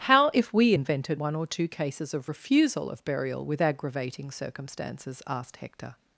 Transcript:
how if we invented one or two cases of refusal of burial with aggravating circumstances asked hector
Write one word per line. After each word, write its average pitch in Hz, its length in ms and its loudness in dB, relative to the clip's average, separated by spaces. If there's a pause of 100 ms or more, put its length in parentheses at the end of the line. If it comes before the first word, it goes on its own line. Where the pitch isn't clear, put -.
how 277 280 6
if 247 180 2
we 226 220 6
invented 143 500 2
one 151 180 -2
or 160 100 -2
two 170 240 -2
cases 151 440 -4
of 147 160 -6
refusal 233 640 2
of - 140 -10
burial 135 420 -2
with 147 160 0
aggravating 139 720 -2
circumstances - 960 -10
asked 127 300 -6
hector 120 360 -12 (240)